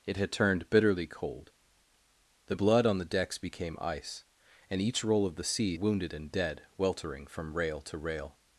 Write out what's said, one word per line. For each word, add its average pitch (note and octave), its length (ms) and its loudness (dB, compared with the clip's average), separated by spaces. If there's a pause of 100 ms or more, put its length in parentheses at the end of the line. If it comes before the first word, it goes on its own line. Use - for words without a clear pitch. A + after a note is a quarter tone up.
It F#2+ 120 -4
had G2 140 0
turned F#2+ 380 2
bitterly G2+ 380 6
cold. C2+ 440 -10 (960)
The G2 80 -2
blood G#2+ 340 4
on G2+ 120 4
the F2+ 60 -4
decks F#2 320 -2
became E2+ 440 -8
ice, - 440 -8 (460)
and F#2+ 100 0
each A2 220 0
roll G#2+ 220 4
of E2+ 100 -2
the D#2+ 80 -8
sea F#2 340 0
wounded F#2 360 0
and D#2 180 -10
dead E2+ 320 -2 (140)
weltering D#2 500 -2
from D#2 280 -8
rail D#2+ 260 -2
to - 160 -12
rail. D2+ 400 -6 (220)